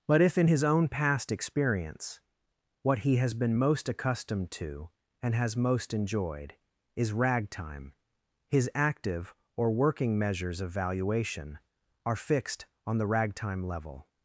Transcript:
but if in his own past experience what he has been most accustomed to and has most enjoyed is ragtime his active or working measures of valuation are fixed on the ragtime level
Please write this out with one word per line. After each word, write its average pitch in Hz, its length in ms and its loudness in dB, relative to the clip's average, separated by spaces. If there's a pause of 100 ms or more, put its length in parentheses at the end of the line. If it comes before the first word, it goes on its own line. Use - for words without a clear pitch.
but 156 140 6
if 151 160 4
in 170 100 6
his 160 200 6
own 156 240 4
past 143 440 0
experience 104 880 -2 (640)
what 131 180 2
he 135 160 4
has 123 180 2
been 117 240 2
most 135 320 2
accustomed 110 640 -2
to 76 380 -8 (320)
and 120 120 0
has 117 220 0
most 123 380 0
enjoyed 95 600 -2 (400)
is 113 180 0
ragtime 101 800 -2 (540)
his 127 260 2
active 104 600 -2 (220)
or 117 160 2
working 120 460 2
measures 90 420 -2
of 92 100 -4
valuation 92 880 -2 (460)
are 117 120 0
fixed - 500 -4 (200)
on 113 120 0
the 107 80 0
ragtime 104 600 -2
level 78 400 -8 (180)